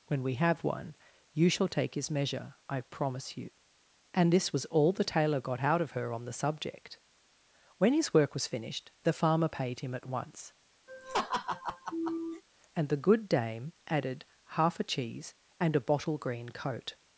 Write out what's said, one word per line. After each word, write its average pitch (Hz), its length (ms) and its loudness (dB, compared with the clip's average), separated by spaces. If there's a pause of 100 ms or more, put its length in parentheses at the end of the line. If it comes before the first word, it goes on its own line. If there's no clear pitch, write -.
when 139 160 -2
we 131 120 0
have 165 280 2
one, - 320 -4 (380)
you 165 160 6
shall 190 180 2
take 131 280 0
his 143 160 -4
measure, 131 440 -2 (140)
I 135 120 -2
promise - 560 -6
you." - 140 -10 (640)
And 170 200 6
this - 180 4
was 139 140 0
all 156 260 6
the 202 120 -2
Tailor 151 360 2
got 127 240 -4
out 156 180 4
of 156 100 -4
her 120 200 -4
on 120 140 -6
the 120 80 -8
subject. - 680 -6 (760)
When 220 160 4
his 302 200 2
work 151 200 6
was - 140 -4
finished, 120 440 -8 (120)
the 165 100 4
Farmer 160 340 2
paid 127 320 -4
him 127 160 -6
at 127 120 -8
once; 127 460 -8 (2250)
and 151 140 0
the 147 80 0
good 202 320 2
dame 117 440 -2 (140)
added 135 380 -4 (220)
half 165 320 0
a 202 40 -2
cheese, 127 520 -6 (260)
and 160 140 2
a 143 60 4
bottle 151 360 0
green 120 320 -6
coat. - 460 -6 (240)